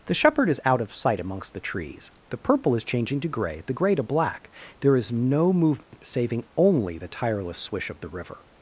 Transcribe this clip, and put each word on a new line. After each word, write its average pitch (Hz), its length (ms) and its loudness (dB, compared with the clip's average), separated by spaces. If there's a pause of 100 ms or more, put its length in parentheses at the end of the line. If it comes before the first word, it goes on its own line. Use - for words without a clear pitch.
The - 80 -2
shepherd 294 360 4
is 143 160 0
out 131 160 4
of 110 120 -6
sight 107 260 0
amongst 95 340 -8
the 98 60 -8
trees; - 500 -8 (200)
the - 80 -8
purple 269 360 2
is 117 100 0
changing 123 360 -2
to 170 80 -4
grey, 90 400 -4
the 135 60 -4
grey 185 240 2
to 135 80 -2
black; 143 460 -2 (300)
there 139 160 6
is 120 160 0
no 139 400 2
movement 160 540 0
saving 120 400 -2 (100)
only 135 420 4
the 85 120 -10
tireless 101 500 -4
swish - 320 -4
of 85 100 -12
the 87 80 -10
river. 87 360 -12 (180)